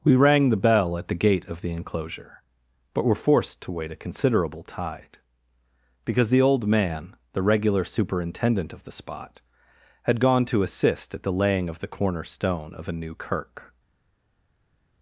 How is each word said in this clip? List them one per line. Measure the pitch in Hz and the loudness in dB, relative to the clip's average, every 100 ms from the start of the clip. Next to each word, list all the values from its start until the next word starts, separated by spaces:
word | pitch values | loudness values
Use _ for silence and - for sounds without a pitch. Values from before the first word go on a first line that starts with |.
We | 127 | 4
rang | 127 143 147 139 | 6 6 6 4
the | 104 | 4
bell | 113 110 87 85 | 4 4 2 -4
at | - | -4
the | 87 | 0
gate | 107 95 - | 2 2 -2
of | 85 | -8
the | 87 | -6
enclosure, | 85 82 82 80 - - - _ _ _ _ _ | -6 -6 -8 -8 -12 -16 -20 _ _ _ _ _
but | - | -2
were | 117 104 - | 0 2 4
forced | 143 - - | 4 2 -10
to | - | -8
wait | 85 80 | -6 -8
a | 78 | -8
considerable | 87 - 107 110 82 80 | -8 0 2 2 0 -6
tide; | - - 87 78 - - _ _ _ _ _ _ _ _ | -12 -8 -8 -8 -16 -20 _ _ _ _ _ _ _ _
because | - 113 110 | -2 0 4
the | 127 | 4
old | 131 139 | 4 4
man, | 104 110 92 78 90 - _ | 2 2 2 -4 -10 -20 _
the | 98 | -2
regular | 95 107 107 98 | 2 2 2 0
superintendent | 87 - 101 90 85 - 120 107 85 | 0 -2 -2 -2 -4 -2 0 0 -4
of | - | -10
the | - | -14
spot, | - - 76 76 - _ _ _ _ _ _ | -14 -12 -12 -14 -20 _ _ _ _ _ _
had | - 117 | -2 2
gone | 127 127 | 2 2
to | 120 110 | 2 0
assist | 92 - 127 82 - | 0 0 0 0 -8
at | - | -8
the | 98 | -4
laying | 92 101 95 87 | 0 2 2 -2
of | 80 | -8
the | - | -12
corner | - 98 87 | -2 -2 -2
stone | 80 - 98 85 78 | -8 -4 -2 -2 -8
of | - 82 | -12 -8
a | 82 | -8
new | 82 | -8
kirk. | 80 - 85 - - - _ _ _ _ _ _ _ _ _ _ _ _ _ | -12 -6 -6 -6 -20 -20 _ _ _ _ _ _ _ _ _ _ _ _ _